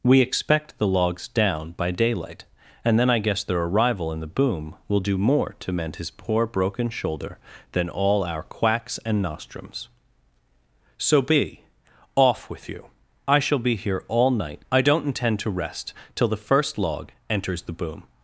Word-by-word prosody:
We 130 +1 +8
expect 150 +4 +1
the 105 - +2
logs 90 -2 +1
down 95 -9 0
by 85 0 -2
daylight, 115 +6 -1 0.4
and 115 -1 +4
then 125 +1 +4
I 120 - +4
guess 105 -2 0
their 90 -3 -1
arrival 95 -1 +1
in 80 - -5
the 80 - -7
boom 80 - -1
will 100 -1 +2
do 100 0 -1
more 120 +10 +2
to - - -6
mend 80 -3 -4
his - - -5
poor 115 +1 -1
broken 100 +3 -1
shoulder 80 -9 -5 0.4
than 90 -1 +1
all 100 +3 +1
our 85 -3 -4
quacks 110 +6 -1
and 110 -2 +1
nostrums. 85 -5 -8 1.1
So 150 - +5
be 145 +3 +1 0.5
off 130 -3 +4
with - - -11
you. - - -10 0.4
I 145 +1 +6
shall 145 0 +2
be 120 -1 +1
here 95 -2 -3
all 120 +3 +4
night. 90 - -3
I 130 - +6
don't 145 +3 +4
intend 120 -6 0
to 110 - -2
rest 90 -4 -5 0.2
till - - +3
the - - -1
first - - +1
log - - -3 0.2
enters 95 -4 -2
the 85 - -8
boom." 80 -2 -7
105 Hz, 180 wpm, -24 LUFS, 90-125 Hz, 1.1 s, We